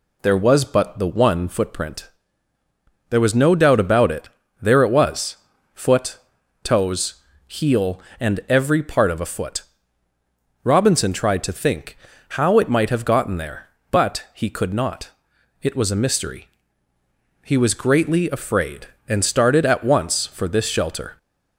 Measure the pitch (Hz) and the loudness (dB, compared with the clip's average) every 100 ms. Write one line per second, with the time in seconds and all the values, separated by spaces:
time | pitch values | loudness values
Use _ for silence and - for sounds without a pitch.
0 | _ _ 104 98 110 143 131 104 95 - | _ _ 0 2 4 2 2 -2 -2 -4
1 | 90 107 123 87 87 - 110 - 78 71 | -4 2 2 2 -4 -4 -6 -4 -8 -10
2 | - _ _ _ _ _ _ _ _ _ | -18 _ _ _ _ _ _ _ _ _
3 | _ 117 113 117 143 180 156 120 92 110 | _ 0 2 4 4 4 4 4 4 2
4 | 107 76 - _ _ _ 98 135 117 131 | 2 -2 -12 _ _ _ 2 4 4 2
5 | 104 - - - _ _ _ - - 127 | 0 -2 -10 -12 _ _ _ -6 0 0
6 | - - _ _ _ _ - 110 92 92 | 0 -16 _ _ _ _ -2 0 0 -4
7 | - - _ _ _ - 151 117 95 90 | -8 -10 _ _ _ -4 0 0 0 -6
8 | - - 113 98 - 131 135 156 147 - | -16 -6 -4 -4 0 0 2 -2 0 0
9 | 101 82 85 - 78 - _ _ _ _ | 0 0 -8 -8 -10 -10 _ _ _ _
10 | _ _ _ _ _ _ 120 156 214 170 | _ _ _ _ _ _ 2 4 4 2
11 | 98 92 110 95 - - 151 85 - - | 0 -2 -2 -2 -4 -4 -4 -4 -10 -20
12 | - _ _ - 156 220 - 120 110 120 | -20 _ _ -4 2 2 2 0 0 -2
13 | 113 120 - 90 78 67 - _ _ - | 0 0 0 -6 -8 -14 -20 _ _ 0
14 | 113 - - - 110 - 95 104 127 - | 0 -4 -16 -8 -8 -4 -4 -2 -6 -8
15 | - _ _ _ _ _ 139 131 101 101 | -18 _ _ _ _ _ -6 -2 -2 0
16 | 127 - 69 65 _ _ _ _ _ _ | -2 -4 -6 -14 _ _ _ _ _ _
17 | _ _ _ _ - 135 120 - 123 147 | _ _ _ _ -2 0 2 0 2 2
18 | 160 165 170 139 - 104 73 71 - _ | 2 -2 -2 -6 -2 -2 -2 -8 -20 _
19 | - 104 - - 120 147 131 120 117 139 | -4 -4 -2 2 4 4 2 0 2 0
20 | 85 - - - 95 107 - - 82 - | 0 -6 -6 -6 -2 -2 -2 -4 -4 -6
21 | 62 - _ _ _ | -14 -16 _ _ _